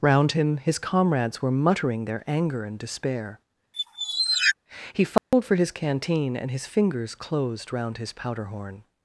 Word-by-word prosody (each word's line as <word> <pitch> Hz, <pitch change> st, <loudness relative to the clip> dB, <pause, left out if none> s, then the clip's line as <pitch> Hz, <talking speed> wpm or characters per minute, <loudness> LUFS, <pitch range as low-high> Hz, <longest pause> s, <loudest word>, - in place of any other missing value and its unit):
Round 145 Hz, 0 st, +6 dB
him 150 Hz, -1 st, +2 dB
his 160 Hz, +3 st, 0 dB
comrades 150 Hz, -12 st, +1 dB
were 130 Hz, -, +2 dB
muttering 135 Hz, -, +2 dB
their 110 Hz, 0 st, -5 dB
anger 150 Hz, -5 st, -1 dB
and 105 Hz, 0 st, -9 dB
despair. 115 Hz, -2 st, -5 dB, 1.5 s
He 200 Hz, -, +3 dB
fumbled 250 Hz, +6 st, +3 dB
for 200 Hz, -5 st, +3 dB
his 175 Hz, -1 st, +2 dB
canteen, 145 Hz, -2 st, -1 dB
and 130 Hz, +1 st, -5 dB
his 130 Hz, +1 st, -5 dB
fingers 180 Hz, -, 0 dB
closed 130 Hz, -8 st, -4 dB
round 115 Hz, -2 st, -4 dB
his 115 Hz, -2 st, -7 dB
powder 115 Hz, -3 st, -6 dB
horn. 100 Hz, 0 st, -12 dB
130 Hz, 155 wpm, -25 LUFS, 115-160 Hz, 1.5 s, Round